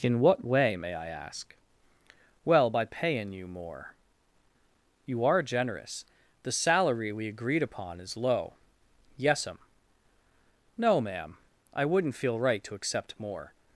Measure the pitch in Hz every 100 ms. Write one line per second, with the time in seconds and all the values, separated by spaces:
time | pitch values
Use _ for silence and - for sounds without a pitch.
0 | 123 120 143 190 120 131 127 92 85 85
1 | 82 78 73 - - - _ _ _ _
2 | _ - _ _ 151 160 120 117 113 -
3 | 170 131 101 95 90 90 85 69 - _
4 | _ _ _ _ _ _ _ _ _ _
5 | - 120 123 180 127 120 127 87 50 -
6 | - _ _ _ 131 - 165 175 175 117
7 | 107 104 110 107 117 156 151 - 92 87
8 | 92 113 127 113 82 - _ _ _ _
9 | _ - 139 143 - 82 _ _ _ _
10 | _ _ _ _ _ _ _ - 233 175
11 | 107 92 80 - _ _ _ - 143 190
12 | 160 - 131 113 127 107 - 101 - 113
13 | - - 107 90 71 _ _